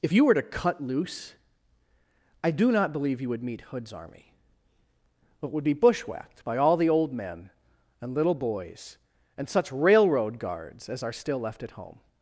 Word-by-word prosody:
If 170 0 -1
you 255 +9 +7
were 235 - +8
to - - +1
cut 175 -3 -3
loose, 140 +6 -5 1.1
I 165 - +3
do 220 +10 +3
not 195 -8 +2
believe 140 -3 -2
you 130 -2 -5
would 120 0 -5
meet 120 -3 -7
Hood's 120 -4 -11
army, - - -18 1.1
but - - -7
would 155 -1 -4
be 150 -1 +2
bushwhacked 235 +11 +1
by 115 0 -4
all 155 +6 +5
the 165 -1 +3
old 160 -3 +2
men 90 -6 -9 0.5
and 120 +1 -9
little 160 +5 +2
boys, 110 - -7 0.4
and - - -8
such - - 0
railroad 155 - +5
guards - - -9
as 130 0 -8
are 115 - -4
still 135 +3 -5
left 110 -1 -8
at - - -10
home. - - -17
140 Hz, 180 wpm, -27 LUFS, 120-165 Hz, 1.1 s, were